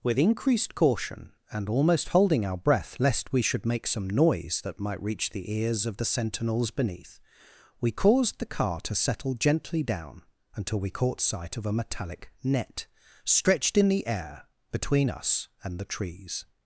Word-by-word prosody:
With 120 -1 +1
increased 225 - +3
caution, 140 -9 0 0.2
and 105 -1 -5
almost 150 +8 +3
holding 175 - +5
our 95 -2 -3
breath 135 +10 +1
lest 130 -1 +1
we 130 -2 +2
should 115 - 0
make 120 0 -1
some 100 -4 -1
noise 100 - +2
that 100 -4 -8
might 100 -2 -5
reach 105 +2 -2
the 100 -1 -8
ears 110 0 0
of 115 -4 -5
the 120 - -2
sentinels 115 0 -1
beneath, 105 -9 -5 0.6
we 120 - +1
caused 220 - +4
the - - -5
car - - -2
to - - -5
settle 130 0 0
gently 155 +5 +1
down 80 - -6 0.3
until 105 +1 -3
we 100 0 -3
caught 125 +5 -2
sight 85 -5 0
of 110 -2 -6
a 105 - -1
metallic 100 -5 -6
net 130 -3 -2 0.4
stretched 190 +2 +5
in 200 -1 +7
the 195 -9 0
air 90 -11 -6 0.2
between 140 -2 +1
us - - 0
and 90 -3 -7
the 100 - -7
trees. 95 -3 -6
115 Hz, 175 wpm, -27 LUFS, 100-140 Hz, 0.6 s, in